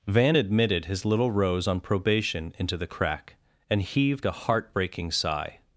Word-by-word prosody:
Van 120 +9 +5
admitted 110 - +3
his 95 +2 -5
little 115 +3 +2
rose 95 -3 +1
on 90 -1 +1
probation 100 -3 0
into 90 -1 -3
the - - -6
crack, - - -4 0.3
and 105 -1 +2
heaved 140 +8 0
a - - +1
heart 115 0 -2
breaking 90 -4 -3
sigh. - - -1
100 Hz, 165 wpm, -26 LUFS, 90-115 Hz, 0.3 s, Van